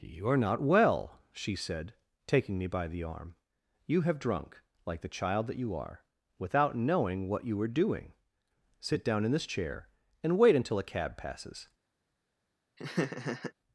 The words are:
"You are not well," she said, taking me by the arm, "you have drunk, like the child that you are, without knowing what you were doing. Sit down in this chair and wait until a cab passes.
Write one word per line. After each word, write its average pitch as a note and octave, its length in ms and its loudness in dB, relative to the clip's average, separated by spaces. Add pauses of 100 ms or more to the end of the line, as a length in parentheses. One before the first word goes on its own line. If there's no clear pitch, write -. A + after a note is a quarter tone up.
"You F2 240 -6
are C#3 100 4
not A2 240 2
well," C#3 580 4 (120)
she - 240 -4
said, D#2+ 380 -6 (320)
taking A#2 320 2
me F#2 80 -2
by F2+ 220 -4
the E2+ 160 -6
arm, E2 320 -10 (500)
"you E3+ 160 2
have D#3+ 160 2
drunk, F#2+ 440 -4 (240)
like F2 160 -6
the - 60 -8
child G2 400 0
that - 100 -6
you A2+ 180 -4
are, A1 280 -8 (360)
without C#3+ 360 2
knowing A2+ 540 2
what - 160 -2
you A2 100 -2
were G#2 120 0
doing. B2 460 0 (640)
Sit - 260 -2
down G#2+ 200 2
in A2+ 60 2
this D#3 140 0
chair C#2+ 440 -6 (340)
and E3+ 160 2
wait A3+ 160 8
until A2+ 240 2
a F#2+ 40 -2
cab D#2+ 340 -4
passes. - 520 -10 (2000)